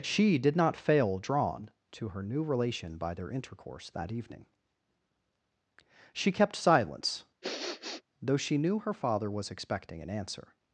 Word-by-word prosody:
She 205 -5 +5
did 145 +3 +3
not 165 -2 +5
fail 135 -12 +4
drawn 115 -2 -1 0.2
to 115 - -8
her 95 -2 -8
new 130 +10 -2
relation 120 - -2
by 85 +1 -4
their 90 0 -9
intercourse 130 0 -10
that - - -7
evening. 115 0 -9 1.7
She 200 - +2
kept 205 +2 +4
silence, 165 -4 +4 1.0
though 135 +1 +2
she 145 +2 0
knew 175 +9 +2
her 210 -1 -3
father 110 - -1
was 105 0 -5
expecting 80 0 -7
an 80 - -11
answer. 105 -2 -7
125 Hz, 145 wpm, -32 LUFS, 100-155 Hz, 1.7 s, She